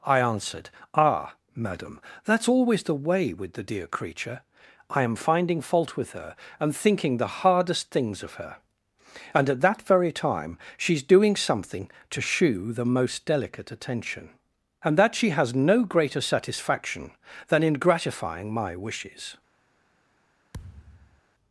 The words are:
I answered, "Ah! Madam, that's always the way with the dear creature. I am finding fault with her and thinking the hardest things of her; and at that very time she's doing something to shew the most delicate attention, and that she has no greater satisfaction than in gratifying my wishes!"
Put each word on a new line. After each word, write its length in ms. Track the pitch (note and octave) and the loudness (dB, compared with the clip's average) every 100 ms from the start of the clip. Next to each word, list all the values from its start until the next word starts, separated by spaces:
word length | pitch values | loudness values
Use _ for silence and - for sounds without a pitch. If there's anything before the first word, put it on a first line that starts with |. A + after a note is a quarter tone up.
I 160 | - C3+ | 2 2
answered, 520 | A#2+ G#2+ - E2 - - - | 2 0 -6 -12 -16 -20 -2
"Ah! 400 | - D3+ F2+ C#2+ - _ | 4 4 2 -6 -16 _
Madam, 460 | - A2 F2 D2 - - - | -8 -8 -8 -12 -16 -20 -12
that's 240 | - A3 - | 0 2 4
always 360 | B3+ A#3+ G#3 | 4 4 0
the 120 | - | 0
way 380 | D3 D3 F#3+ D#3 | -2 0 0 -2
with 200 | F#2 F#2 | -4 -10
the 100 | - | -10
dear 220 | G#2 G#2 | -8 -8
creature. 560 | E2+ - F2 - A#2+ B2 _ _ - _ _ | -6 -8 -8 -10 -10 -12 _ _ -20 _ _
I 140 | C#3+ | 0
am 140 | A#2+ A2 | 0 0
finding 440 | - E3 F3 E3 | 2 2 2 -2
fault 360 | - F3 E3 - | 0 0 0 -6
with 160 | A#2+ | -8
her 220 | F2+ D#2+ - - - | -8 -14 -16 -20 -4
and 160 | D3+ | -4
thinking 420 | C#3+ G#3+ G3 D#3 A#2+ | 2 2 2 0 0
the 240 | A2 - | -2 2
hardest 500 | F#3+ F3+ F3+ E3 - | 4 4 2 -2 -2
things 320 | D#3+ A#2 G2 | -2 -2 -6
of 120 | - | -12
her; 220 | - D#2+ - _ _ _ _ _ - - | -12 -14 -14 _ _ _ _ _ -20 -2
and 160 | D3+ C#3 | 0 2
at 100 | B2+ | 2
that 220 | F#3 G#3 | 2 0
very 300 | - F#3 F3 | 4 4 4
time 460 | - D#3 F2+ D2+ F2 - - | 0 -2 -2 -6 -12 -16 -8
she's 240 | - D#3 | -2 -2
doing 340 | C3 F#3+ G#3+ G3+ | 6 8 8 2
something 540 | - A#2 F2+ F#2 G2 - _ | 0 -2 -2 -10 -10 -16 _
to 100 | - | -8
shew 500 | - - F3 F#2+ G#2 | -4 2 2 2 -4
the 140 | A#2+ A#2+ | -2 0
most 400 | B2+ B2+ - - | 2 0 -2 -2
delicate 460 | D3+ G#2+ - - | -2 -2 -10 -16
attention, 580 | A2 - A#2+ - - D#2+ _ _ _ _ _ | -12 -6 -6 -6 -12 -14 _ _ _ _ _
and 160 | D#3+ D3+ | 2 4
that 160 | A3+ | 4
she 160 | - A3+ | 4 0
has 240 | D3+ B2+ | 2 0
no 300 | C3 C#3+ A3+ | 2 4 4
greater 380 | G#3 E3+ D3 D3 | 4 2 0 -2
satisfaction 920 | - B2+ - - - C#3 - - C#2 _ - - - | -2 -2 -2 -6 -2 -4 -4 -10 -12 _ -20 -20 0
than 140 | D#3 | 2
in 120 | D#3+ | 2
gratifying 800 | D3 F3 E3 D3 - F2+ E2 G#2 | 4 2 2 -2 -6 -6 -6 -6
my 200 | A2+ G2 | -4 -4
wishes!" 640 | F2 G#2+ - - - - - _ _ _ _ _ _ _ _ _ _ _ - - - - - _ _ _ _ _ | -6 -10 -10 -12 -14 -16 -18 _ _ _ _ _ _ _ _ _ _ _ -18 -18 -20 -20 -20 _ _ _ _ _